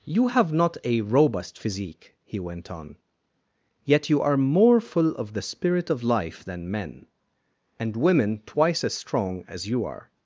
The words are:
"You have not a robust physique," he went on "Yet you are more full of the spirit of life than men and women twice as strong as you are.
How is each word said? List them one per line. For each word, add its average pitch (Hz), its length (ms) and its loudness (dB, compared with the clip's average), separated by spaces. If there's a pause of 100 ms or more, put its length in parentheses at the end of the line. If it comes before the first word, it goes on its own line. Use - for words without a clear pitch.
"You 220 240 2
have 240 220 2
not 165 320 2
a 117 180 2
robust 110 560 2
physique," 98 640 -8
he - 160 -8
went 87 320 -8
on 76 260 -12 (840)
"Yet 147 260 2
you 147 120 4
are 143 160 2
more 185 420 6
full 170 360 0
of 107 180 -8
the 104 80 -2
spirit 175 480 -4
of 127 140 -2
life 107 400 0
than 87 260 -8
men 90 380 -6 (720)
and 113 160 -4
women 113 500 2
twice 160 380 0
as 123 100 -4
strong 92 540 -4
as 95 200 -10
you 113 180 -2
are. 55 260 -12 (140)